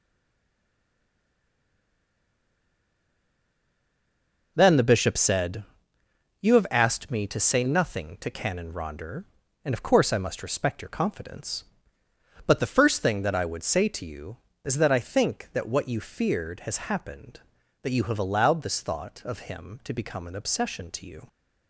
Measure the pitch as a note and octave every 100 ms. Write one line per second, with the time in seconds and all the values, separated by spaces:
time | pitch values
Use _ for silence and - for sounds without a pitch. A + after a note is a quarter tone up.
0 | _ _ _ _ _ _ _ _ _ _
1 | _ _ _ _ _ _ _ _ _ _
2 | _ _ _ _ _ _ _ _ _ _
3 | _ _ _ _ _ _ _ _ _ _
4 | _ _ _ _ _ - F#3+ D3 A#2+ A#2
5 | A#2+ - - F#2+ F2+ G#2 - _ _ _
6 | _ _ _ _ G3+ A#3+ F#3 B2 A2+ -
7 | - A#2 G2+ A#2 - B2+ B2+ E3 E3 -
8 | D#2 F2+ B2+ - A2 F2 E2+ E2+ D#2 D#2
9 | D#2+ B2+ G#3 _ _ _ D3 A#2 - A#3
10 | - G#2 F2 - F#2 - C#3+ - - -
11 | F#3 - - - - - - _ _ _
12 | _ _ _ - - D3+ A#2 - C#4+ -
13 | C3 G#2 G2+ F#2+ F2 E2 - F3+ - -
14 | E2+ C#2+ D#2 A#2+ _ _ C#3+ C3+ D#3 B2+
15 | - C4+ G3+ G2+ - B2 A2 C3 - A2+
16 | - - A3+ G#2+ E2 F2 - - - G3+
17 | - C#2+ B2 - _ _ _ _ C#3 B2+
18 | G2 G#2 F#2+ G2+ B2 E3 - - - D#2
19 | F2 - - A2+ - F#2 F2+ A2 - A#2
20 | A2 F#2+ E2+ F#2 - - A#3+ - E2+ -
21 | F2 D#2 - _ _ _